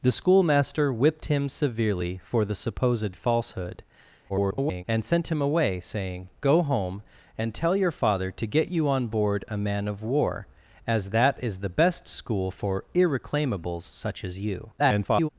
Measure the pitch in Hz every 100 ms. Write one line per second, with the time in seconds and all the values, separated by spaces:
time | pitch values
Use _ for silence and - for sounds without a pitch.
0 | 127 - 185 190 175 143 139 - 147 113
1 | 143 156 - 147 139 - 143 113 110 92
2 | 87 92 - 117 104 104 - - 127 117
3 | 104 90 123 117 - - 90 - - _
4 | - _ _ 98 98 104 139 90 90 113
5 | - 170 165 156 143 160 123 92 - 107
6 | 95 90 92 _ 139 165 147 123 92 98
7 | - - - - 113 - 165 196 185 -
8 | 117 95 92 - 110 139 170 175 147 135
9 | 120 110 104 101 - 104 101 101 104 101
10 | 110 143 104 92 - - _ - - 113
11 | 95 110 131 - 120 95 98 87 175 -
12 | - - - 101 92 - 101 95 - 175
13 | 180 135 - 147 147 95 87 85 - -
14 | 104 - 92 92 104 92 - - 143 104
15 | 98 107 156